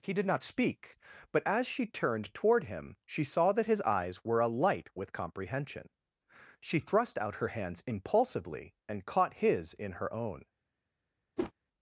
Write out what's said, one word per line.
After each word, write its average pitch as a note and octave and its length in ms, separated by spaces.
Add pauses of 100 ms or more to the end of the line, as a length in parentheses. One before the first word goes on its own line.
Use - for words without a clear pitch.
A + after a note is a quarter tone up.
He G3 100
did F#3+ 120
not F3 180
speak, - 560 (360)
but D3+ 120
as A3+ 220
she - 180
turned A2+ 480
toward A3 300
him F2 320 (100)
she - 200
saw E3+ 260
that G#3+ 160
his G#3+ 140
eyes F#2 420
were A2+ 160
alight A#2+ 560
with F#2+ 160
comprehension. G2 800 (720)
She - 200
thrust - 380
out G#2 180
her A2+ 120
hands F#2 380
impulsively F#2+ 880 (160)
and G#2 160
caught - 340
his B2 320
in G2+ 200
her F#2 200
own. G#2 320 (1400)